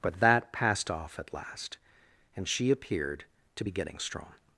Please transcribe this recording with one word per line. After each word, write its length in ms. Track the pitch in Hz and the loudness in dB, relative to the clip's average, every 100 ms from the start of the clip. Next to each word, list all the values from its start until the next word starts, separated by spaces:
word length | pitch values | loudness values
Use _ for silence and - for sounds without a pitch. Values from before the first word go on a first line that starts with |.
But 180 | 90 87 | -2 6
that 320 | 113 117 - | 6 6 2
passed 380 | - 117 104 - | 0 2 2 -2
off 300 | 80 80 - | -4 -6 -12
at 140 | - | -10
last, 440 | 73 - - - - _ _ _ _ _ | -10 -10 -12 -12 -14 _ _ _ _ _
and 120 | - 92 | -8 -4
she 240 | - 127 | 0 2
appeared 540 | 135 - 90 71 73 - _ _ | 2 0 -2 -2 -4 -12 _ _
to 80 | - | -6
be 100 | 104 | -4
getting 280 | 92 - - | -2 -6 -6
strong. 340 | - 80 78 - _ | -8 -8 -10 -20 _